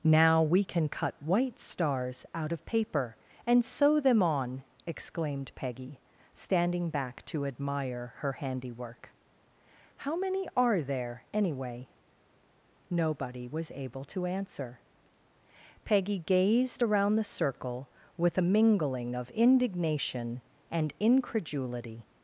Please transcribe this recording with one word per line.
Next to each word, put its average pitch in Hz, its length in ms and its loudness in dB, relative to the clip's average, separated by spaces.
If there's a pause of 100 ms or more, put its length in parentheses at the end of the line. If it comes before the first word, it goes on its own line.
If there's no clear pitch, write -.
"Now 160 380 6
we 165 220 4
can 160 260 0
cut - 320 -4
white 208 380 0
stars 131 720 -4
out 156 180 -4
of 165 140 -6
paper 147 520 -2 (280)
and 240 180 4
sew 302 360 2
them 240 240 4
on," 135 400 0 (240)
exclaimed 147 680 -4
Peggy, 127 460 -8 (340)
standing 175 560 0
back 139 360 -6
to 143 200 -4
admire 135 720 -4
her 139 160 -4
handiwork. 123 800 -8 (840)
"How 311 200 -4
many 381 400 -2
are 233 240 2
there, 123 500 -4
anyway?" 131 580 -2 (1000)
Nobody 143 580 -2
was 156 220 -6
able 135 360 -8
to 180 200 -4
answer. 180 540 -6 (1040)
Peggy 202 320 2
gazed 196 640 2
around 208 340 2
the 220 80 2
circle 127 680 -4 (260)
with 170 220 2
a 175 100 2
mingling 165 680 4
of 123 180 -4
indignation 175 1080 2 (320)
and 160 280 0
incredulity. 131 1080 0 (180)